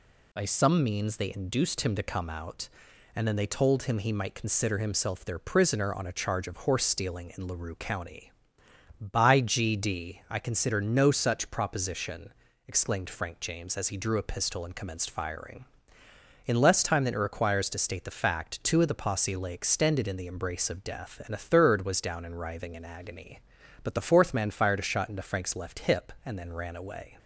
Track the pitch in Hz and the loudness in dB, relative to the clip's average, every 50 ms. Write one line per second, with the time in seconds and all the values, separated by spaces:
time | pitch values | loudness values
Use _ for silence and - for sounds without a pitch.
0 | _ _ _ _ _ _ _ 101 101 - - - - 139 170 175 139 113 104 104 | _ _ _ _ _ _ _ -6 -4 -4 0 2 4 4 6 4 4 2 0 0
1 | 107 107 107 - 104 95 - 101 95 92 95 123 170 - - - - 123 101 101 | -2 -2 -2 -2 -4 -4 -4 -6 -8 -2 0 0 0 0 -2 -2 -2 0 0 0
2 | - - - 98 87 82 80 80 80 85 - - - - _ - - - - - | -4 -2 -4 -4 -4 -4 -6 -8 -8 -10 -10 -12 -14 -14 _ -20 -20 -20 -20 -20
3 | - _ - 113 113 110 107 104 104 101 - - 139 135 135 127 - - 117 104 | -20 _ -6 -2 0 0 2 2 0 -2 2 2 4 4 4 4 2 -2 -2 -2
4 | 98 110 107 101 98 101 - - - 107 - - - 113 107 98 110 107 98 - | -2 -2 -2 -2 -4 -6 -6 -6 -4 -2 -2 0 0 0 0 0 0 0 0 0
5 | - 107 92 - - - 90 82 - - - 180 185 - - 107 98 101 98 98 | -2 -2 -4 -4 -6 -8 -8 -8 -8 2 4 4 4 6 4 0 0 0 -2 -4
6 | 95 90 92 - - - 95 92 92 90 85 - - - 131 123 - - - - | -6 -6 -6 -4 -2 0 0 0 -2 -6 -10 -4 0 2 2 2 2 0 0 -2
7 | 95 90 85 87 87 85 - - 92 92 90 85 85 82 82 _ - - 107 95 | -2 -4 -4 -6 -10 -12 -8 -8 -6 -6 -6 -6 -8 -10 -10 _ -6 -6 -4 -6
8 | 85 - - - - - _ _ _ _ _ _ _ - - - - - - - | -6 -10 -14 -18 -20 -20 _ _ _ _ _ _ _ -20 -20 -20 -20 -20 -16 -14
9 | 110 101 - 117 113 127 135 139 123 110 - 123 113 110 110 101 101 104 92 87 | -14 -2 4 6 8 8 8 8 6 2 0 0 2 0 0 0 0 -2 -2 -2
10 | 85 87 - - - - 110 107 - 123 113 - - 123 107 104 101 107 117 135 | -6 -10 -14 -16 -12 -8 -8 -6 -4 -4 -2 0 0 0 0 0 0 2 4 6
11 | 139 147 139 - - 127 113 - - - - - 107 95 - 104 92 92 85 - | 6 6 4 4 2 0 0 0 -4 -6 -2 -2 -2 -2 -2 -4 -4 -4 -6 -6
12 | - - 82 82 85 - - _ _ _ _ _ _ - - - - - 107 95 | -8 -8 -8 -10 -12 -16 -18 _ _ _ _ _ _ -2 -2 -2 0 0 -2 -2
13 | 90 - - - 95 85 85 _ - - 82 85 87 87 - 101 92 - 101 98 | -2 -8 -6 -6 -6 -6 -4 _ -8 -8 -8 -8 -8 -6 -4 -4 -4 -4 -4 -2
14 | 98 110 110 104 - - - 101 - - - 95 87 87 87 - 101 92 80 80 | 0 0 0 0 0 -2 -4 -4 -4 -4 -4 -6 -6 -6 -8 -8 -8 -8 -6 -6
15 | - - - - 80 80 78 - - - - - 123 _ _ - _ _ - - | -8 -6 -4 -6 -6 -6 -6 -8 -12 -14 -16 -16 -18 _ _ -20 _ _ -20 -20
16 | - - - - - - - - - - 120 117 127 160 185 - - - 165 143 | -20 -20 -20 -20 -20 -20 -20 -10 -2 2 4 8 8 8 8 6 2 2 2 2
17 | 135 123 117 110 101 101 - - 113 104 101 98 98 - - 101 - - 98 87 | 2 2 0 0 -2 -2 0 0 2 2 2 2 0 -2 -4 -4 -4 -4 -4 -6
18 | - - - - - 104 85 80 - - - - - - - 165 170 147 131 - | -6 -10 -6 -2 0 0 0 -2 -6 -8 -12 -4 0 2 4 4 4 4 0 -2
19 | - 107 98 - - - 95 92 92 90 87 - - - - - 156 156 156 135 | -2 -2 0 0 -2 -2 -2 -4 -4 -6 -6 -6 -2 -2 2 2 4 4 4 2
20 | 107 98 95 90 90 87 90 87 92 90 87 - - - 85 95 - - - - | 0 0 -4 -4 -6 -8 -6 -4 -4 -4 -2 -2 -4 -4 -4 -6 -6 -8 -8 -8
21 | 85 - - - - - 107 - - - - 165 165 135 110 98 95 98 95 - | -10 -12 -14 -14 -6 -6 -6 -6 0 4 6 8 8 8 6 4 2 -2 -2 -2
22 | - 95 85 85 85 85 85 85 85 82 82 85 87 85 82 82 82 85 85 87 | -2 -4 -4 -4 -8 -8 -8 -6 -6 -6 -6 -6 -8 -8 -10 -12 -12 -12 -12 -12
23 | 90 - 85 85 - - - - - - - - - - - - - 120 - 107 | -12 -12 -12 -14 -16 -16 -18 -20 -20 -20 -20 -20 -20 -20 -20 -8 -8 -4 -4 -2
24 | - - 165 175 180 - - 117 107 107 - - 110 101 101 98 95 - - 107 | 2 8 8 8 8 8 4 0 0 0 2 2 4 4 4 2 -2 -2 -2 -2
25 | 95 - 104 95 - - - 95 92 - - 95 85 85 - - - - 147 82 | -2 -2 -6 -10 -6 -4 -4 -4 -2 -4 -6 -6 -8 -8 -10 -4 0 0 0 0
26 | - - - - - 135 107 90 87 87 85 85 87 85 85 87 92 98 98 85 | 0 -12 -20 -14 -10 -8 -8 -8 -8 -8 -6 -6 -6 -6 -8 -10 -10 -10 -10 -12
27 | - - - - - | -12 -14 -20 -20 -20